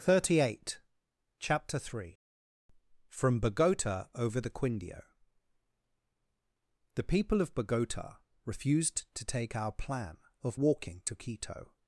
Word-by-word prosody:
Thirty 180 -5 +7
eight 110 -5 -4 0.6
CHAPTER - - 0
three 95 -7 -8 0.9
FROM 125 -3 +2
BOGOTA 115 - +3
OVER 120 +1 0
THE 120 - -4
QUINDIO 110 - -4 1.9
THE - - -1
people 205 +4 +3
of 175 -7 0
Bogota 120 0 -2 0.2
refused 155 +3 +2
to - - -6
take 120 -1 -3
our 110 -1 -2
plan 105 - -7 0.2
of 125 +1 -4
walking 135 - +2
to - - -3
Quito. 115 -3 -9
120 Hz, 110 wpm, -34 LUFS, 110-150 Hz, 1.9 s, Thirty